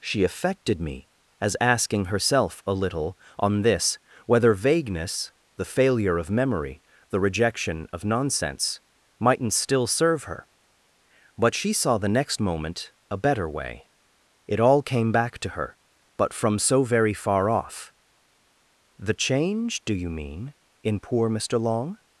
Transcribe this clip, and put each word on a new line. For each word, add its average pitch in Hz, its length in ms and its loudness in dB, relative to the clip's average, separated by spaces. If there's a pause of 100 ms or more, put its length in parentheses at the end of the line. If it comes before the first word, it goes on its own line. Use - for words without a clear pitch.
She - 220 0
affected 104 580 -2
me 69 260 -8 (320)
as 101 220 -2
asking 117 440 2
herself 104 640 0
a 101 60 0
little, 90 440 -2 (220)
on 101 240 2
this, 104 340 2 (300)
whether 117 260 6
vagueness, 104 760 -2 (260)
the 95 80 -4
failure 113 540 2
of 80 100 -6
memory, 98 540 -2 (260)
the 101 100 0
rejection 98 720 0
of 87 140 -10
nonsense, 110 720 -2 (400)
mightn't 120 340 2
still 131 340 0
serve 165 380 0
her. - 220 -12 (920)
But 113 160 2
she 214 180 -2
saw 131 240 2
the 101 120 0
next 120 300 0
moment 85 520 -2 (180)
a 101 80 -4
better 104 320 0
way. 64 400 -10 (580)
It 101 120 0
all 135 240 6
came 113 280 0
back 117 280 0
to 98 100 -6
her, - 280 -8 (380)
but - 180 0
from 104 260 0
so 131 240 2
very 113 300 2
far 98 360 2
off. - 420 -4 (1080)
"The 101 160 -2
change, 208 680 -2
do 107 120 -2
you 87 140 -4
mean, 80 440 -10 (300)
in 107 160 -2
poor 113 280 -2
Mister 110 300 -2
Long?" 117 400 -2 (240)